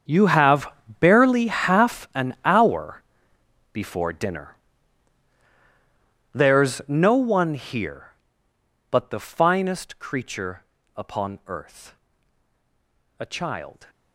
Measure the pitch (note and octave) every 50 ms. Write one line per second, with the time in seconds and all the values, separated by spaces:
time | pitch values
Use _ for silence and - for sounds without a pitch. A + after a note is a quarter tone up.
0 | _ - D3 F#3 G#3+ F3+ D#3+ D#3+ D3 C#3 C#3+ C#3+ - - - _ _ - G#2+ _
1 | - E3+ G3+ A#3 C4 C4 B3 A#3+ A#3 A3 - - - - F#3 G3+ A#3 A#3+ - -
2 | - _ _ C3+ B2+ B2+ - _ - D3+ F3+ G#3+ A#3 F#3 G2 D#2+ D2+ D#2 - -
3 | _ _ _ _ _ _ _ _ _ _ _ _ _ _ _ G#2+ G2 - - F#2
4 | E2+ E2+ E2+ - - G2+ E2+ D2+ C#2+ - _ _ _ _ _ _ _ _ _ _
5 | _ _ _ _ _ _ _ _ _ _ _ _ _ _ _ _ _ _ _ _
6 | _ _ _ _ _ _ _ B2 C#3+ C3+ C3+ C#3 C#3 C3 B2 - - - C#3+ D3+
7 | F3 G3+ A#3+ C4+ B3+ A#3 G#3+ F#3 F3 E3 D3+ B2+ - - - A#2 F#2+ D2+ C#2 C2+
8 | - - _ _ _ _ _ _ _ _ _ _ _ _ _ _ _ _ - B2
9 | - _ - G#2 - - - - E3 E3+ F3+ G3 F#3+ F#3 F#3 - - _ - _
10 | - - - C3 A#2+ - - - F#2+ F#2 F#2 - _ _ _ _ _ _ _ G#2+
11 | G2 - - G#2+ G2 G2 G2 - _ G2 F#2+ D#2 - - - - - - _ _
12 | _ _ _ _ _ _ _ _ _ _ _ _ _ _ _ _ _ _ _ _
13 | _ _ _ _ - _ - - F3 D#3+ A#2+ E2+ C#2+ C#2 - _ - _ _ _
14 | _ _